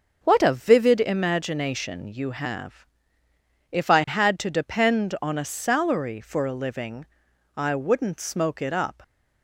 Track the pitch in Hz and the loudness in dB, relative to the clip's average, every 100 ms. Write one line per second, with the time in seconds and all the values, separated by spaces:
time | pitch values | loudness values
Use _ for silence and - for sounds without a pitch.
0 | _ _ - 453 190 127 - 240 240 226 | _ _ 2 4 4 2 6 6 8 4
1 | 208 190 180 170 165 151 143 131 - 87 | 2 0 0 -2 -2 -4 -4 -4 -8 -10
2 | 104 113 135 123 131 98 98 _ _ _ | -10 -8 -8 -6 -6 -6 -10 _ _ _
3 | _ _ _ _ _ _ _ 175 170 160 | _ _ _ _ _ _ _ -6 4 4
4 | 151 175 208 196 202 160 - 220 226 226 | 4 2 0 0 -2 -2 -2 0 2 2
5 | 202 175 151 151 143 - - 269 339 214 | -2 -4 -4 -4 -6 -6 -2 0 0 -2
6 | 131 110 - 160 135 127 131 127 117 117 | -4 -8 -6 -4 -4 -4 -6 -6 -10 -12
7 | 151 _ _ _ _ - 143 139 139 254 | -16 _ _ _ _ -6 -4 -2 0 0
8 | 226 165 - - 160 - 135 175 151 - | 0 -6 -8 -2 -2 -2 -6 -4 -6 -10
9 | - _ _ _ | -20 _ _ _